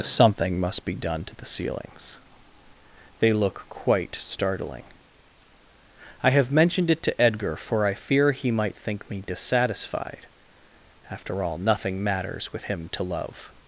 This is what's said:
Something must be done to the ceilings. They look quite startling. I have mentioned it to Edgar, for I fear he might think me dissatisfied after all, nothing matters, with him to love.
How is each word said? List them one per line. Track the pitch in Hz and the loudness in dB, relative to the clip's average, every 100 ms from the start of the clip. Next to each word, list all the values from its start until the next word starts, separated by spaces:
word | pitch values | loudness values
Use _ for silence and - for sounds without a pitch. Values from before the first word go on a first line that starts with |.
Something | - - 117 101 92 90 | 6 8 8 6 -2 0
must | 90 - | 0 0
be | - | -2
done | - 85 80 | -4 -4 -4
to | - | -8
the | - | -6
ceilings. | - - 64 - - - - - - - - - - - - - - - | -2 0 -2 -6 -10 -8 -8 -8 -14 -20 -20 -20 -20 -20 -20 -20 -20 2
They | 113 | 2
look | 107 98 - - | 4 2 -2 -16
quite | - - 101 - - | -6 2 2 0 -8
startling. | - - 98 95 78 62 - - _ _ _ _ _ _ _ _ _ - - - | -8 -2 -2 -2 -6 -10 -16 -20 _ _ _ _ _ _ _ _ _ -20 -20 0
I | 120 | 4
have | 139 127 | 4 4
mentioned | 147 170 - 170 | 4 4 2 0
it | 160 | 0
to | - - | 0 4
Edgar, | 120 107 98 | 2 2 -4
for | 78 - 110 | -6 -2 0
I | 104 | 0
fear | 95 - 139 143 | -2 0 2 4
he | 135 127 | 2 0
might | 113 107 | 0 -2
think | - - 104 - | -4 -6 -6 -8
me | 101 | -10
dissatisfied | 95 90 - 123 123 101 - - - - - _ _ - - - - - - | -6 -4 0 2 2 -2 -4 -6 -6 -12 -20 _ _ -20 -20 -20 -20 -20 -14
after | 95 - 98 | -12 -6 -4
all, | 90 82 | -2 -2
nothing | 101 107 98 95 | 0 0 0 -2
matters, | 104 95 92 87 - | -2 -2 -4 -8 -8
with | 110 | -10
him | - 92 82 | -6 -8 -6
to | - | -6
love. | 90 85 - - - - | -4 -4 -6 -12 -20 -20